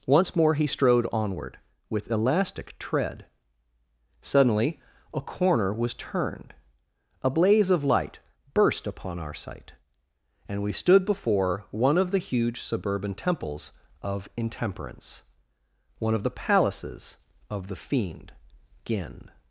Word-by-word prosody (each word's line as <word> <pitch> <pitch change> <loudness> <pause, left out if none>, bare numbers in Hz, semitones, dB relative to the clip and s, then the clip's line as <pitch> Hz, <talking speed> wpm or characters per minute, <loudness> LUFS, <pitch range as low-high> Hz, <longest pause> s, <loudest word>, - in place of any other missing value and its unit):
Once 165 +8 +5
more 160 -2 +5
he 150 0 +2
strode 125 -4 +4
onward 105 -4 -3 0.3
with 105 -1 -3
elastic 130 - 0
tread. - - -2 1.0
Suddenly 135 +2 +3 0.3
a - - -2
corner 115 - +1
was 120 +2 -1
turned, - - -5 0.7
a 130 - +3
blaze 190 +7 +5
of 175 -6 +4
light 140 - +1 0.3
burst - - +3
upon 85 -2 -6
our 75 -2 -7
sight, - - -10 0.7
and 100 0 -4
we 105 0 -1
stood 185 +1 +6
before 100 - 0
one 130 +9 +3
of 185 -1 +2
the 195 - +3
huge 120 -7 -1
suburban 100 -3 -2
temples 95 - -3 0.3
of 100 0 -5
Intemperance 115 -3 -5 0.8
one 110 0 +1
of 110 - -2
the - - 0
palaces - - 0 0.3
of 100 -3 -6
the 95 - -6
fiend, 100 - -4 0.5
Gin. 105 -8 -5
115 Hz, 125 wpm, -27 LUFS, 100-155 Hz, 1.0 s, stood